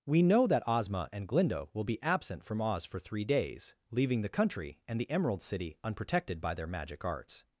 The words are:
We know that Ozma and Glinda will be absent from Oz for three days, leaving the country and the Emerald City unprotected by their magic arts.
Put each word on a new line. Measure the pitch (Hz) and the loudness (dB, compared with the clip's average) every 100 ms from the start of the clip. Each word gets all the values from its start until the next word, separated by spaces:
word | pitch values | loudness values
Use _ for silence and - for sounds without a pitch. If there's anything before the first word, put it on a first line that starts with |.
| - | 4
We | 160 | 6
know | 175 220 254 | 8 6 6
that | 131 | 4
Ozma | - 117 104 98 71 | 4 2 2 -2 -2
and | 101 95 | -6 0
Glinda | 143 170 78 73 | 2 2 0 -4
will | 107 | -4
be | 107 113 | -2 -2
absent | 151 180 - 85 | 0 -2 -2 -8
from | - 107 | -6 -2
Oz | 110 87 | 0 -2
for | - 92 | -4 -10
three | - 107 | -6 -4
days, | 104 139 76 - - _ _ | 2 2 0 -8 -14 _ _
leaving | 117 131 120 | 0 2 2
the | 104 | 0
country | - 220 101 73 - - | 0 0 0 -8 -10 -6
and | 113 | -4
the | 120 | 0
Emerald | 180 156 98 | 0 0 0
City | - 95 85 - | -2 -4 -6 -6
unprotected | 113 104 95 - - 82 | -8 -6 -2 -2 -2 -4
by | 82 | -4
their | 85 82 | -4 -4
magic | 87 76 76 | -6 -8 -6
arts. | 92 73 - - _ _ | -4 -4 -8 -14 _ _